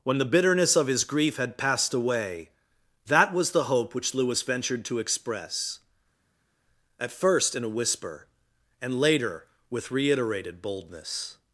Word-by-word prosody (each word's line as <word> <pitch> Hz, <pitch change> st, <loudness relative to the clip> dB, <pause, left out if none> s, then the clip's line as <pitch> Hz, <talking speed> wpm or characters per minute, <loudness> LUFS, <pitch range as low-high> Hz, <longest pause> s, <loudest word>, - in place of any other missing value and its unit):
When 130 Hz, +1 st, 0 dB
the 135 Hz, -, +1 dB
bitterness 180 Hz, +3 st, +5 dB
of 145 Hz, -, +4 dB
his 130 Hz, -2 st, +3 dB
grief 150 Hz, +1 st, 0 dB
had 125 Hz, -2 st, -4 dB
passed 135 Hz, -1 st, +2 dB
away, 115 Hz, -, -2 dB, 0.6 s
that -, -, +6 dB
was 175 Hz, -1 st, 0 dB
the 170 Hz, -, +2 dB
hope 120 Hz, -2 st, 0 dB
which 125 Hz, 0 st, -2 dB
Lewis 125 Hz, -2 st, +1 dB
ventured 125 Hz, -2 st, -3 dB
to 120 Hz, -, -4 dB
express, 110 Hz, -, -3 dB, 1.2 s
at 120 Hz, -, -6 dB
first 185 Hz, 0 st, +3 dB
in 125 Hz, -, -4 dB
a 110 Hz, -, -4 dB
whisper, 115 Hz, +1 st, -3 dB, 0.5 s
and 125 Hz, +1 st, -4 dB
later 150 Hz, +1 st, +2 dB, 0.2 s
with -, -, -7 dB
reiterated 125 Hz, -10 st, -1 dB
boldness. 95 Hz, -1 st, -8 dB
125 Hz, 145 wpm, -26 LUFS, 120-145 Hz, 1.2 s, that